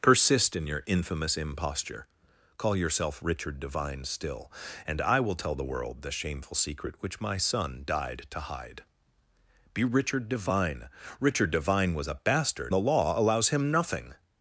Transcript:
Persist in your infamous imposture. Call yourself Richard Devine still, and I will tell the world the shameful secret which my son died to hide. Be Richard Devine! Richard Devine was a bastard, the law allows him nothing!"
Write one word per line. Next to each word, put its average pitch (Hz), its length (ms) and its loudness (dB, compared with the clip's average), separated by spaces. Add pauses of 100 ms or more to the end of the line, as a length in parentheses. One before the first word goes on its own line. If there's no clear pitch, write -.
Persist - 540 6
in 80 100 -2
your 73 220 -4
infamous 82 500 0
imposture. 76 680 -6 (500)
Call 104 180 2
yourself 82 460 0
Richard 80 380 -2
Devine 69 440 -4
still, 67 480 -6 (360)
and 78 120 -2
I 120 200 4
will 107 160 0
tell 80 180 -2
the 69 100 -2
world 62 380 -4
the 71 80 -8
shameful 71 460 -6
secret - 460 -2
which - 200 -6
my 104 160 -2
son 71 480 -2
died 71 460 -2
to 78 80 -8
hide. 64 440 -10 (920)
Be 110 80 2
Richard 127 440 2
Devine! 90 640 0 (300)
Richard 127 320 4
Devine 90 440 2
was 73 140 -2
a 73 60 -4
bastard, 131 600 0
the 95 60 6
law 98 380 4
allows 110 320 4
him 143 220 2
nothing!" 82 440 -2 (260)